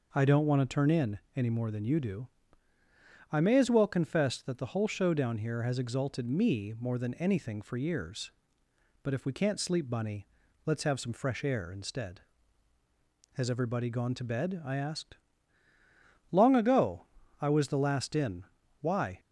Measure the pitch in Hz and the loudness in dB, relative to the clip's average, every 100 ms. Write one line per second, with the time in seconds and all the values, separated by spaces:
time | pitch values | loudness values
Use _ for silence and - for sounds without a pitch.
0 | _ 143 135 143 151 139 131 - 143 165 | _ 2 4 6 6 4 2 2 4 4
1 | 120 101 _ - 120 117 113 107 107 160 | 2 -4 _ -2 0 0 -2 -4 -2 -2
2 | 120 95 127 _ _ _ _ _ _ _ | -2 -8 -12 _ _ _ _ _ _ _
3 | - - - 151 180 262 254 233 208 180 | -20 -20 -4 2 6 6 6 6 4 2
4 | 160 170 135 - - 123 127 185 208 - | 0 2 2 0 -8 -8 -4 -2 -2 0
5 | 185 156 123 113 110 117 117 123 123 131 | 0 2 0 -4 -4 -4 -2 -2 -2 -2
6 | 135 - 120 151 240 123 101 113 123 123 | -4 -4 -4 0 2 0 -4 -6 -4 -2
7 | 120 127 180 190 - 107 - 123 147 156 | -4 -2 0 0 -2 -8 -6 -6 -4 -4
8 | 80 110 - _ _ _ _ _ _ _ | -6 -10 -14 _ _ _ _ _ _ _
9 | 143 135 139 127 202 190 - 175 131 117 | -6 -4 -4 -2 -2 -2 -2 -2 -2 -4
10 | 110 104 - _ _ _ - 156 156 135 | -4 -8 -12 _ _ _ -4 -2 0 -2
11 | 120 113 - - 143 123 85 95 95 139 | -4 -4 -4 -2 -2 -2 -4 -10 -10 -8
12 | 98 90 _ _ _ _ _ _ _ _ | -10 -12 _ _ _ _ _ _ _ _
13 | _ _ _ - 123 120 123 120 120 117 | _ _ _ -6 -4 -2 -2 -2 -2 -2
14 | 120 123 120 117 175 190 131 135 143 156 | -4 -4 -4 -2 -2 -4 -6 -4 -4 -8
15 | - - _ _ _ _ _ _ _ _ | -14 -20 _ _ _ _ _ _ _ _
16 | _ _ _ 175 247 262 220 254 117 87 | _ _ _ 6 6 6 4 4 2 -2
17 | _ - _ _ 147 151 139 139 143 139 | _ -20 _ _ 0 2 2 0 0 -2
18 | - 151 131 87 92 _ _ _ 151 196 | -2 -2 -2 -6 -14 _ _ _ -4 -2
19 | 110 92 _ | -4 -8 _